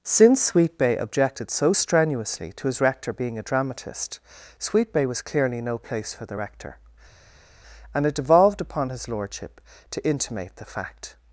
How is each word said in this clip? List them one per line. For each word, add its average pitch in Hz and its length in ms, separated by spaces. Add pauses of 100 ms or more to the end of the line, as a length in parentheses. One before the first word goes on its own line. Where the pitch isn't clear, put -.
Since - 480
Sweetbay 151 480
objected 131 520
so 156 220
strenuously 147 800
to - 140
his 131 120
rector 131 320
being 117 260
a 107 40
dramatist, - 800 (380)
Sweetbay 208 480
was 123 160
clearly 127 380
no 117 180
place - 360
for 110 120
the 101 120
rector; 101 420 (1160)
and 143 120
it 151 80
devolved 180 460
upon 143 300
his 123 180
lordship - 520 (300)
to - 160
intimate 117 500
the - 80
fact. - 520 (160)